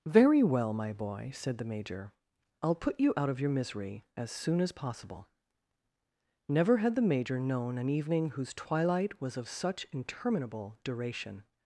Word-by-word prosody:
"Very 260 - +9
well, 125 - +3
my 110 0 -3
boy," 105 +3 -7
said 130 -2 -4
the 120 - -5
major; 105 -3 -8 0.5
"I'll 165 +2 +3
put 290 - -3
you 280 +1 +5
out 145 -1 +1
of 135 -2 -2
your 145 +1 +1
misery 105 -6 -4
as 120 -2 -6
soon 165 +2 0
as 180 0 +2
possible." 125 -8 -9 1.2
Never 170 +12 +6
had 230 +1 +2
the 260 - +3
major 130 - +2
known 125 -1 -2
an 125 +1 -2
evening 155 +2 +1
whose 130 -1 -6
twilight 180 +5 0
was 130 -1 -5
of 120 -2 -6
such 180 +9 -4
interminable 125 - -4
duration. 120 -5 -6
135 Hz, 165 wpm, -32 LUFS, 115-170 Hz, 1.2 s, Very